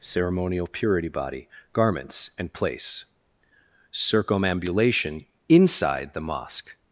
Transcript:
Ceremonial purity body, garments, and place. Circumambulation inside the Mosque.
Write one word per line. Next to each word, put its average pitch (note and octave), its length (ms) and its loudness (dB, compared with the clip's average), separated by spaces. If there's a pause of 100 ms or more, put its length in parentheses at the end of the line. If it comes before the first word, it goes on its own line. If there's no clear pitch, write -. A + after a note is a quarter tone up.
Ceremonial F2+ 640 -2
purity F#2 400 0
body, C2+ 400 -8 (260)
garments, G2 640 -2
and F2+ 160 -8
place. - 500 -6 (880)
Circumambulation F#2+ 1300 0 (240)
inside D2+ 640 4
the D#2 80 -6
Mosque. D2 560 -8 (140)